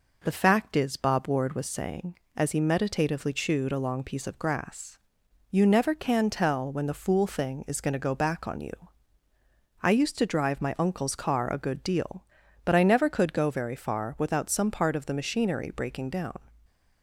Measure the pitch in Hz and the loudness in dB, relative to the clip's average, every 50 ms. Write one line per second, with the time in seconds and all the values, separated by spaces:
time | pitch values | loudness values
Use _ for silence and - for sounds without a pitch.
0 | _ _ _ _ - 170 - - - 185 196 214 - _ - 147 135 139 - - | _ _ _ _ -6 -6 -2 4 4 4 4 4 0 _ 0 0 0 0 -4 -2
1 | - 135 135 131 131 - 139 135 131 131 151 - 131 - - - - - - - | 2 2 2 2 2 0 0 0 0 0 -2 -4 -6 -6 -6 -6 -6 -6 -6 -8
2 | - 175 175 _ _ _ _ - 151 147 - 156 156 156 160 180 208 208 - - | -10 -10 -12 _ _ _ _ -2 0 0 2 0 2 2 2 2 0 0 0 0
3 | 156 147 151 139 - 147 139 - - - 160 139 131 135 139 139 135 127 127 131 | 0 0 0 -2 -2 -4 -4 -2 -2 0 0 0 0 -2 -2 -2 -2 -2 -4 -4
4 | 135 - - 135 - - - _ - 160 147 - - - - - - - - _ | -6 -6 -8 -6 -6 -8 -8 _ -2 -2 -2 -2 -6 -10 -14 -16 -16 -16 -18 _
5 | _ _ _ _ _ _ _ _ _ _ - 190 202 202 202 226 247 311 311 - | _ _ _ _ _ _ _ _ _ _ 4 6 6 8 8 6 4 2 -2 -2
6 | - - 240 226 220 214 - - 190 156 143 131 127 143 139 147 143 143 147 - | 0 0 2 2 2 0 0 0 0 2 2 0 -2 -4 -4 -2 -2 -2 -4 -4
7 | - - 185 190 202 185 - - 139 131 135 143 - - 143 - - 147 139 131 | 0 2 2 2 2 0 0 -4 -4 -4 -4 -8 -6 -6 -8 -2 -2 -2 -2 0
8 | 127 139 135 135 151 156 165 - - - - 73 73 - - - - - _ _ | -2 -2 0 0 0 0 0 -2 -6 -8 -8 -6 -8 -10 -12 -14 -18 -20 _ _
9 | _ _ _ _ _ _ _ _ _ _ _ _ _ _ _ _ - 175 208 247 | _ _ _ _ _ _ _ _ _ _ _ _ _ _ _ _ 2 4 4 4
10 | 294 302 - - 240 196 - 160 143 139 139 - 143 139 - - 165 185 180 - | 4 0 2 -2 -2 0 2 0 0 0 -2 -2 -4 -4 0 0 0 0 0 -2
11 | 139 135 - - - 160 143 123 123 - - 139 - 143 131 135 - 185 185 160 | -4 -4 -4 -4 -2 0 0 0 0 0 -2 -2 -2 -4 -6 -4 -2 -2 0 0
12 | - - - 190 _ _ _ _ _ _ _ - _ - 175 175 180 190 220 254 | -2 -4 -8 -14 _ _ _ _ _ _ _ -6 _ 4 6 6 8 8 6 6
13 | 302 302 - - 185 160 - 156 151 151 139 135 123 117 127 - - - 110 107 | 4 0 2 2 0 2 2 0 0 0 0 -2 -4 -4 -6 -6 -4 -4 -2 -2
14 | 107 113 143 - 156 - 160 147 - - - - 202 214 - - 175 160 156 151 | -2 -6 -4 -4 -2 -2 -2 -2 -2 -2 -2 0 0 -2 0 0 0 0 0 -2
15 | 139 - 139 143 139 - - 233 233 196 156 - - - - - 127 123 - - | -4 -4 -4 -4 -4 -2 -2 0 0 0 0 -2 -4 -6 -6 -6 -6 -6 -6 -8
16 | 131 131 - 185 170 123 - - - - - _ _ _ _ _ _ _ _ _ | -8 -6 -6 -6 -6 -6 -10 -12 -18 -20 -20 _ _ _ _ _ _ _ _ _